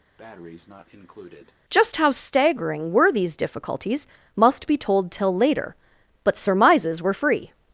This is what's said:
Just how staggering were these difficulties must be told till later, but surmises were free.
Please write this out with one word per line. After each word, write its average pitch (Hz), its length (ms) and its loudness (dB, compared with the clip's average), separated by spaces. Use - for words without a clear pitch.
Just - 280 2
how 302 140 2
staggering 170 800 0
were 302 200 4
these 180 240 -2
difficulties - 720 -6
must 226 320 2
be 294 100 0
told 196 340 0
till 196 240 -2
later, 247 400 0
but - 140 0
surmises 185 640 2
were 190 120 0
free. 269 400 -2